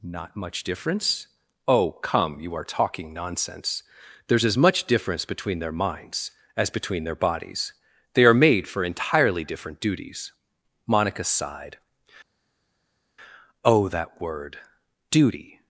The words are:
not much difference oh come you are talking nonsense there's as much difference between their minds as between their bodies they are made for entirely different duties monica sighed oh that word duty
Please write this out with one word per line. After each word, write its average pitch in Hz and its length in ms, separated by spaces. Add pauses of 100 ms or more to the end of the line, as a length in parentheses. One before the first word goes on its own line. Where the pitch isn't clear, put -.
not 85 320
much 92 280
difference - 640 (400)
oh 104 240
come 80 480
you 85 160
are 80 80
talking - 500
nonsense 87 720 (440)
there's 117 180
as 107 120
much 170 300
difference 92 400
between 90 340
their 82 120
minds 82 600 (240)
as 107 140
between 90 340
their 80 120
bodies - 580 (400)
they 123 100
are 117 100
made 123 340
for 95 160
entirely 90 600
different 78 360
duties - 520 (540)
monica 104 380
sighed 71 540 (1900)
oh 107 240
that 85 320
word 76 380 (520)
duty - 600